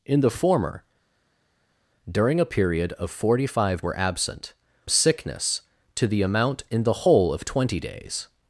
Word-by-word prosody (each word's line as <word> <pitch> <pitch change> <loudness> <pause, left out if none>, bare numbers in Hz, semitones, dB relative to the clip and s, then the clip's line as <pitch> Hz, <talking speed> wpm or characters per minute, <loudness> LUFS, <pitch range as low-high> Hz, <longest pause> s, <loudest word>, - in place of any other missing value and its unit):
In 140 +1 +3
the 120 -4 +4
former, 175 +5 0 1.3
during 115 - +2
a 170 - +4
period 90 - -1
of - - -8
forty 120 +5 +1
five 100 -8 -1
were 85 +1 -4
absent, 95 -2 -3 0.4
sickness, - - +2 0.3
to 125 - +1
the 105 -1 0
amount 115 +8 0
in 115 0 -1
the 115 -1 -1
whole - - +6
of - - -6
twenty 125 -9 -1
days. - - -8
115 Hz, 150 wpm, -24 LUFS, 95-130 Hz, 1.3 s, whole